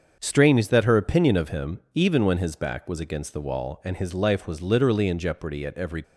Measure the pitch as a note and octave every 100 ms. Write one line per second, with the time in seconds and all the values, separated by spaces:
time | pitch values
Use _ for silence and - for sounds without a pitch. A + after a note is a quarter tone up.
0 | _ _ - - D3 B2+ G#2+ A#2+ A2 A2
1 | G2+ E3 E3 F#2 D#2 D#2 C#2+ F#2+ _ D#3
2 | F#3+ D3+ G2 F2+ F2+ D#2 D2+ A#1+ - E2
3 | D#2+ D#2 D2 D2+ C#2+ C2 B1+ D#2 F#2 F#2
4 | F#2 F#2 G#2+ G2 - D#2 F2 A#2 C3 G#2+
5 | G2+ F2 E2+ D#2 E2 D2 C#2+ C2+ F2+ E2
6 | -